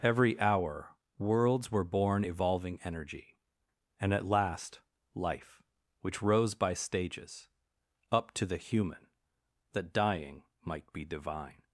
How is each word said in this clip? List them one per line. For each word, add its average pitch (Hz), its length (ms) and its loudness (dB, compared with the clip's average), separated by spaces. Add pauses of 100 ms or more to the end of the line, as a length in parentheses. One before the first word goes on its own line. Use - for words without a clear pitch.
Every 117 360 4
hour 90 560 0 (240)
worlds 117 520 2
were 104 120 2
born 98 420 2
evolving 90 600 -2
energy 80 520 -10 (600)
and 101 140 2
at 101 100 -2
last 95 560 -2 (340)
life, - 480 -6 (380)
which - 220 -6
rose 104 320 4
by 92 180 0
stages - 760 -6 (600)
up 117 260 0
to 107 100 0
the 90 120 -4
human 101 500 -2 (680)
that 87 180 -4
dying 80 520 0 (200)
might 78 300 -8
be 78 100 -8
divine. 76 680 -8